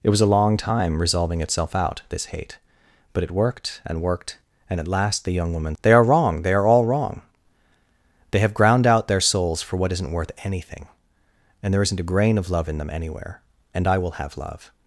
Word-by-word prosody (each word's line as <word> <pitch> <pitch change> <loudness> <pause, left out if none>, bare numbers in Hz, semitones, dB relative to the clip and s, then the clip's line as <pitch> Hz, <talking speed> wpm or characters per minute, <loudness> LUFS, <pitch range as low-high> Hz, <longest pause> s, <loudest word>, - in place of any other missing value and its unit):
It - - +2
was 105 +1 +4
a 100 -1 +5
long 105 +1 +4
time 90 -8 -1
resolving 85 -1 0
itself 80 - -3
out, - - -2
this - - -5
hate. - - -12 0.6
But - - -2
it - - -6
worked 105 +7 -2
and 80 0 -6
worked, 90 0 -4 0.3
and 90 - -3
at 80 - -7
last 100 +2 -1
the 90 - -3
young 85 -2 -2
woman: 80 -1 -5
"They 110 - +7
are 120 0 +9
wrong, 150 +7 +3
they 95 -1 0
are 100 0 +3
all 120 +2 +6
wrong. 135 +5 -2 1.1
They - - +2
have 110 0 +1
ground 120 +3 +5
out 115 -1 +4
their 95 -2 +1
souls 90 -4 +2
for 90 +2 -6
what 95 0 -1
isn't 90 -1 -5
worth 85 0 -5
anything, 95 -4 -9 0.7
and 100 - -3
there 100 +1 +2
isn't 95 -1 -1
a 90 -1 -6
grain 105 +3 +3
of 95 -2 -6
love 85 -3 -2
in 75 -1 -6
them 75 0 -8
anywhere. 80 0 -10 0.3
And 90 +1 -1
I 95 0 +3
will 90 -3 -5
have 70 -1 -9
love. - - -13
95 Hz, 220 wpm, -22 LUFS, 85-105 Hz, 1.1 s, are